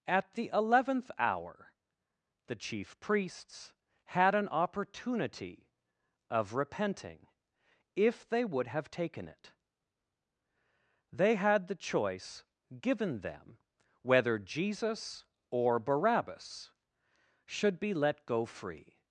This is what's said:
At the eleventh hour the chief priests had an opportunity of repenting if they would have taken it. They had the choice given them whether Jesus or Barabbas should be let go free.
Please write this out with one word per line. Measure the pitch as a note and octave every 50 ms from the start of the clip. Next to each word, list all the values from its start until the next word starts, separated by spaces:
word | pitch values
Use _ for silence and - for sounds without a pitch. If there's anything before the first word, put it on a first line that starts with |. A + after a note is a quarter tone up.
| _
At | - F3 F#3+ - _ _
the | A3+ A#3+ -
eleventh | - G3+ G#3+ A3 A#3 B3+ B3+ C4 C4+ B3+ - - - -
hour | A#2 A2+ F#2+ F2 E2+ E2+ - - - - _ _ _ _ _ _ _ _ _ _ _ _ _ _ _
the | - B2
chief | G2+ - - A#2+ G#2 F#2+ - - _
priests | - - G#3+ G#3 F#3+ E3+ - - - _ - - - - _ _ _ _ _ _ _
had | - - F3+ F#3 F#3+ G3
an | G#3 G3+
opportunity | - C3 D#3 E3+ F3 - G3+ G3 _ - - - A#3+ B3 A3 D#3 A2 - - G2+ F2+ F2+ - _ _ _ _ _ _ _ _ _ _ _ _ _
of | _ A#2+ A2+ G#2+ F#2+ A2+
repenting | C3 C#3+ - - - G#3 G3+ F#3 - - F2+ E2 D#2+ G2 _ _ _ _ _ _ _ _ _ _ _ _ _ _
if | F3 G#3 A#3 A3+ - -
they | _ A3+ A#3+ B3
would | G#3 D3+ B2+ A#2+
have | - A2+ D#3 D3+ -
taken | - - E3+ D#3+ - - F#2
it. | D#2 D2+ _ - - _ _ _ _ _ _ _ _ _ _ _ _ _ _ _ _ _ _ _ _ _ _ _ _ _ _ _ _ _ _ _ _
They | - A#2 F3+ G#3+ A#3
had | F#3 F#3+ G#3 G#3 G#3+ F3+
the | F3+ G3+
choice | - - - - D3+ G#2+ G2 F#2 F#2+ - - - - _ _ _ _ _ _ C3 B2
given | - B3 C4+ G#3 A3+ F#3 C3 G2+
them | F2 F2 D2 D2+ - F#2+ A2+ _ _ _ _ _ _ _ _ _
whether | - A#2+ B2+ B2+ A2+ A#2+ A2+ G#2+
Jesus | G2+ - - D3 F#3 G#3 G#3 - A#3+ G#3+ A3+ G#3+ - - - - - _ _ _ _ _
or | - B2 A#2+ A#2+ A#2+
Barabbas | A#2 A2 C#3+ C#3 D3 F3 A3+ A#3+ F#3+ - F#2+ E2+ - - - - - - - _ _ _ _ _ _ _ _ _ _ _ _ _ _ _
should | - - - - G#3 F#3 D#3+
be | G#3+ G#3 G3+
let | D#3 C#3+ D3 D3 - _
go | - A#2+ A2+ A#2
free. | A2+ - - - F#2+ E2 D2 - - _ _ _ _